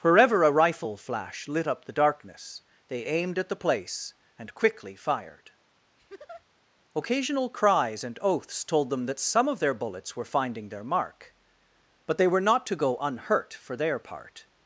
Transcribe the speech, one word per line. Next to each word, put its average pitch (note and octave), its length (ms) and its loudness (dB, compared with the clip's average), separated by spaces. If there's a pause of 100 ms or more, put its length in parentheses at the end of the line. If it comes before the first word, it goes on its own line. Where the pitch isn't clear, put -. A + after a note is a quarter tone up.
Wherever G3 420 6
a D3+ 80 8
rifle C#3+ 460 2
flash G#2+ 500 -8
lit D#3 200 -2
up C3+ 180 -4
the - 80 -12
darkness D3 680 0 (260)
they A#2+ 180 -8
aimed E3+ 320 -2
at F#3 120 -4
the G3 60 -2
place - 600 -2 (220)
and A2 180 -14
quickly G#2 400 -2
fired. G2 560 -4 (1400)
Occasional C4 540 -2
cries C#3+ 540 2
and A#2+ 180 -10
oaths F#3 420 -2
told D3 240 0
them B2+ 180 -2
that C3+ 140 -6
some B3+ 300 0
of G#3 100 -6
their C#3+ 140 0
bullets G2+ 420 -8
were A#2+ 80 -6
finding A#2 460 -4
their G#2 140 -10
mark. C#3 500 -6 (720)
But D#3 120 -2
they F#3 100 4
were F#3 120 4
not G#3+ 280 2
to F#3+ 80 -2
go C3+ 220 0
unhurt C#3 560 -2
for - 220 -12
their C#3+ 240 -2
part. - 460 -16 (200)